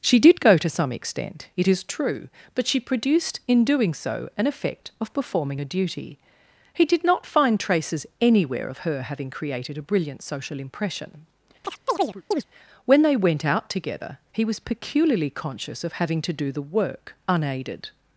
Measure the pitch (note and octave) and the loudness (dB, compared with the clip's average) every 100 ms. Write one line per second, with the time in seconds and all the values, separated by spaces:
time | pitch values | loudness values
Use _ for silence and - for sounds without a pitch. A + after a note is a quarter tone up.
0 | - A#3+ C#4+ F4 A#3+ F3 E3 - C#3 A#2+ | 4 8 8 8 6 6 4 0 -2 -2
1 | - - A2+ - - - F3+ F#3 - - | -8 -8 -8 -12 -10 0 2 2 -2 -4
2 | C4+ C3 - - - - A#3+ C4 - B3+ | -4 -4 -10 -20 -8 -4 -2 -2 -2 -2
3 | C4 D#4+ - - - B3 A#3 C#4+ G3 D3+ | 2 0 0 -10 2 4 4 2 0 0
4 | C3 A2+ B2+ - B3 - D3 - - _ | -6 -6 -6 -2 -2 -2 -6 -6 -18 _
5 | A3+ - - F3 C#3 C#3 C#3 F3+ F#3 - | -6 -6 -2 -2 -2 -6 -4 -2 -2 -4
6 | B2+ C#3 _ _ _ _ _ - D#4+ E4+ | -12 -16 _ _ _ _ _ 0 2 2
7 | F4 F4 - D4+ C#4 G#3+ - E3+ - D#3 | 2 0 2 2 2 0 0 -2 0 -8
8 | - _ A#3+ A3 C#3+ B2 - C3 E3+ C#3 | -8 _ 4 4 4 -4 -6 -6 -6 -4
9 | A#2 D3 C3+ - D3+ B2+ C3 D3 C#3+ G3+ | -6 -8 -8 -6 -6 -6 -6 -10 -2 0
10 | D3+ C3 - C#3 - C#3+ C3+ - G3+ - | 0 -8 -8 -8 -8 -10 -10 -6 -6 -6
11 | C3+ D3+ D#3+ _ _ _ - - - F4 | -12 -16 -20 _ _ _ -12 -8 -4 -2
12 | C#4+ F#3 _ E4 - - - - - C#4+ | -2 -4 _ -4 -4 -20 -20 -10 4 6
13 | D4+ C4 F#3 D3+ D#3 F3 - F#3+ D3 F2+ | 6 4 2 2 0 0 -2 -6 -6 -8
14 | - C#3 _ - A3 G#3+ - A#3+ - C#4+ | -10 -14 _ -4 -2 -4 -6 -8 -2 0
15 | D#4+ G#3+ D3 - D3+ B2+ - A#2 E3+ - | 2 2 -2 -4 -8 -8 -10 -8 -8 -2
16 | E3 E3 - D3 C#3 C#3 C#3+ G3 D#3 - | 0 0 -2 -4 -4 -4 -4 -2 -2 -6
17 | - - - F3 D3 C3 C3 F2 - _ | -18 -8 0 0 0 -4 -8 -10 -14 _
18 | _ | _